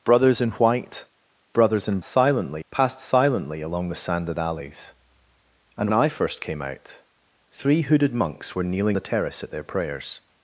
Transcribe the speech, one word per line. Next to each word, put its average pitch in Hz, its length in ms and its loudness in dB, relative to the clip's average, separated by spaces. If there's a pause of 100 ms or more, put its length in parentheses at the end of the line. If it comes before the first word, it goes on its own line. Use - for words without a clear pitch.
Brothers 123 380 6
in 120 100 2
white, 117 540 0 (480)
brothers 110 340 4
in 98 160 0
silently, 110 640 2
passed - 320 0
silently 104 600 0
along 87 280 -4
the 87 60 -4
sanded 85 420 -2
alleys; 80 560 -6 (840)
and 107 140 -2
I 123 160 4
first - 320 -2
came 78 220 -6
out, - 400 -12 (500)
three 151 300 0
hooded 143 300 2
monks 98 440 -4
were 92 80 -2
kneeling 98 340 0
the 95 60 0
terrace 90 440 -2
at - 80 -12
their 76 100 -6
prayers. 73 600 -6 (220)